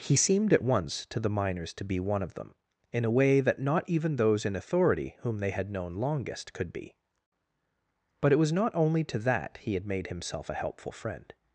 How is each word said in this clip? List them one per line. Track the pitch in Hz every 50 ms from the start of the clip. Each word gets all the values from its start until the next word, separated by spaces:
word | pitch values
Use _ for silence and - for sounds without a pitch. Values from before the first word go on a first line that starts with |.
He | - - 143
seemed | 131 - - 190 196 220 208
at | 170 -
once | 104 123 127 - 156 139 - - -
to | _ - 120
the | 110 107
miners | 104 104 98 98 92 87 82 -
to | - - 101
be | 98 98 90
one | 90 98 104 98
of | 95 78 -
them | - 53 - _ _ _ _ _ _ _ _
in | - 117
a | 120 113
way | 113 127 135 135 139 139
that | 131 131 - -
not | 131 139 147 180 - -
even | 175 156 156 160 151
those | 120 110 110 107 104 -
in | 107 98
authority | 92 - - - 180 185 151 95 78 67 65 - -
whom | - 123 113 101
they | 101 98
had | 87 98 95 101
known | 101 95 90 87 85
longest | 98 120 143 156 143 104 - - - - -
could | _ - 95 80
be. | - - - - _ _ _ _ _ _ _ _ _ _ _ _ _ _ _ _ _ _ _ _ _ _ _ _ _ _
But | - 143
it | 139 151
was | 160 151
not | 160 185 220 240 -
only | 170 160 156 160 160 160
to | - - 110
that | 107 127 123 98 - - _
he | - - 117
had | 101 90 95
made | 104 98 95 90 -
himself | 90 85 - - - 78 - -
a | 76
helpful | - 80 78 - - - -
friend. | - - - 113 90 - 69 - - _ _ _